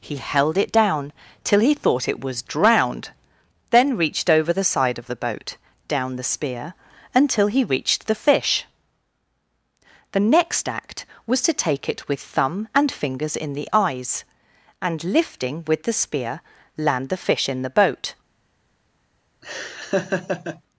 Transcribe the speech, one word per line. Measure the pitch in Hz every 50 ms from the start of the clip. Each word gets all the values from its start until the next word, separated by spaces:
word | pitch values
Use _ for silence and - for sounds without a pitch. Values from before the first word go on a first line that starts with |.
He | - - 151
held | 135 - - - - 143 156 160
it | 185 202 -
down | - 226 220 202 165 147 139 147 _ _ - - - _ _
till | - 208 202
he | 220 285 294
thought | - - 170 127 127 - -
it | - -
was | 135 131 127 -
drowned, | - - - 147 180 226 233 185 135 123 123 120 - - _ _ _ _ _ _ _ _ _ _ _ _
then | - 240 262 285 254
reached | 185 165 147 - - - -
over | 160 156 156 160
the | 170 185 190
side | - - 151 131 127 120
of | 123 117
the | - 123
boat, | - - 120 107 - - - - _ _ _ _ _ _ -
down | 151 135 127 131 127
the | 123
spear, | 127 - - - 156 135 123 120 127 165 - _ _ - - - - -
until | - 254 285 262 - - 202
he | 208 208 269 247
reached | 143 135 - - - - - -
the | - 220
fish. | - - 302 254 135 - - - - - _ _ _ _ _ _ _ _ _ _ _ _ _ _ _ _ _ _ _ _ _ _ _ _ _ _ _ _ _
The | - 196
next | 202 220 269 349 - - - - - 135
act | 117 - _ - - - - _ - - _
was | - 247 262
to | - -
take | 302 - - 170 143 139 - -
it | 147 - - -
with | 143 -
thumb | - - - 160 139 135 165 196 220 -
and | - 285 302 277
fingers | - - - 135 131 127 151 151 -
in | - - 147
the | 139 143 147 -
eyes | - - 196 165 131 127 127 - - - - _ _ _ _ _ _ _ _ _ _ _
and | - 180 165 156
lifting | 160 175 214 302 330 - - _ - 123 135 165 160
with | 151 156 156
the | - 240
spear | 220 - - - - 139 123 113 135 151 _ _ - - _ _ _
land | - 151 151 135 123 131 135
the | 190
fish | - - - 156 - - -
in | 127 131
the | 131 131 _
boat. | - 202 160 - _ - - - _ _ _ _ _ _ _ _ _ _ _ _ _ _ _ _ _ _ _ _ _ _ _ _ _ - - - - - - - - - - - 185 - - 196 185 - - 180 - - 170 - - _ _ _